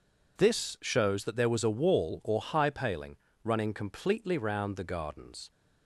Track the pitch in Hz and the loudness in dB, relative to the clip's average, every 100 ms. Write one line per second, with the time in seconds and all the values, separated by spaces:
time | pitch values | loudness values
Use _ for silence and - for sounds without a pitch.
0 | _ _ _ - 202 226 - - - 127 | _ _ _ 4 4 4 -6 -8 0 2
1 | 104 98 - 113 120 117 113 107 175 147 | 4 2 -2 0 2 4 2 2 4 4
2 | 80 85 - 110 - 156 147 147 123 82 | 2 -4 -2 -2 0 0 0 0 -4 -4
3 | 71 71 _ _ 110 110 107 104 104 - | -8 -14 _ _ -2 0 0 -4 -8 -4
4 | 185 220 180 170 107 104 101 101 85 87 | -2 -2 -2 -2 -2 -2 -2 -4 -6 -6
5 | 76 76 62 - - _ _ _ | -6 -10 -16 -18 -18 _ _ _